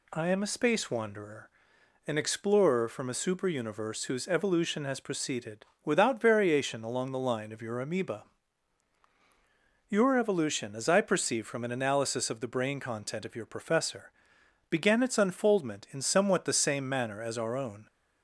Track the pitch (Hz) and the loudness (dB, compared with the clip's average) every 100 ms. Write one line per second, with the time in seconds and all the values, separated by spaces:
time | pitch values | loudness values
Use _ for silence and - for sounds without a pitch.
0 | _ 160 170 190 208 - 240 220 - 120 | _ -4 0 0 0 0 0 0 -2 -4
1 | 107 104 104 110 - _ _ _ _ _ | -4 -10 -14 -16 -20 _ _ _ _ _
2 | - 151 147 - 202 208 185 120 117 - | -4 -2 -2 -2 4 6 6 6 2 -4
3 | 127 123 - 185 190 143 113 104 107 110 | -6 -4 -2 0 -2 -2 -4 -6 -6 -6
4 | - 127 156 165 202 170 165 160 139 131 | -4 -4 0 0 2 0 0 -4 -6 -8
5 | - 135 - 123 117 107 - _ - 151 | -8 -8 -4 -6 -6 -16 -20 _ 0 4
6 | 226 233 226 214 190 147 - 117 113 123 | 4 4 4 4 4 2 0 -6 -4 -4
7 | 131 131 131 110 107 110 117 120 135 185 | -2 -2 -2 -2 -4 -10 -6 -6 -2 -4
8 | 170 107 - _ _ _ _ _ _ _ | -2 -6 -10 _ _ _ _ _ _ _
9 | _ _ _ _ _ _ _ _ _ 202 | _ _ _ _ _ _ _ _ _ 2
10 | 254 262 214 180 156 - 110 107 113 185 | 4 4 2 0 0 -2 -6 -4 4 4
11 | 214 180 - 117 104 123 120 123 135 139 | 4 -2 0 -2 -4 -8 -6 -2 2 2
12 | 131 131 - 117 117 131 131 139 127 110 | 0 -2 -4 -6 -4 -2 -2 -4 -6 -8
13 | 107 113 101 113 107 - - 160 - 98 | -8 -10 -10 -12 -10 -12 0 0 0 -8
14 | - _ _ _ _ _ _ 165 208 226 | -20 _ _ _ _ _ _ 2 4 4
15 | 254 - 190 - 214 208 127 101 - 139 | 2 2 2 2 4 4 0 -12 -14 -6
16 | - 190 202 175 - 135 - 139 131 135 | 2 2 4 2 2 2 2 0 -2 -2
17 | 117 104 117 113 113 127 127 101 110 _ | -2 -4 -6 -4 -2 -4 -6 -10 -20 _
18 | _ _ | _ _